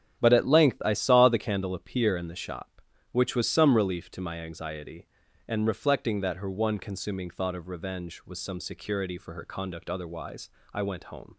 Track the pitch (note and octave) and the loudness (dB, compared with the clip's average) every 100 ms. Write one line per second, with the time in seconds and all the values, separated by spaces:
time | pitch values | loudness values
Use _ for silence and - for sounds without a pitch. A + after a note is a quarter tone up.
0 | _ _ A#2+ A#2+ A#2+ D#3 D3+ - G#2 G#2 | _ _ 4 4 6 6 6 4 -2 -2
1 | - B2+ B2 A2+ - G2 F#2 F#2 - B2+ | 4 8 8 4 0 -2 -2 -6 -6 0
2 | A2 F2+ E2+ E2+ - C2+ - - _ _ | 0 0 -4 -10 -8 -10 -10 -20 _ _
3 | _ A#2+ B2+ B2 A#2 - D#3 A#2 G2 F2 | _ 0 2 0 0 4 6 6 4 -2
4 | - - F2+ E2 E2 D#2+ D#2+ D#2 D2 E2 | -6 -8 -6 -6 -8 -8 -8 -8 -10 -14
5 | - _ _ _ - G#2+ A2 G#2 C#3+ C#3 | -18 _ _ _ -6 0 0 0 0 0
6 | A#2 G#2 F#2 E2+ G2 F#2+ A2 G#2+ - G2 | 0 -2 -2 -4 -6 -2 0 -2 -6 -6
7 | - F#2+ F2+ - F#2 F2+ E2+ F2 F#2+ F#2 | -6 -6 -6 -4 -4 -4 -8 -8 -6 -6
8 | F2 - - F2+ - F2+ - F2+ - G2+ | -8 -12 -14 -10 -8 -8 -8 -10 -4 -4
9 | F#2 F2+ - E2+ - - F#2+ E2+ - F#2 | -2 -8 -10 -12 -10 -8 -6 -8 -8 -8
10 | E2+ E2 C#2+ - - _ _ - G2+ F2+ | -6 -8 -10 -12 -16 _ _ -6 -4 -6
11 | - D2 - | -10 -14 -14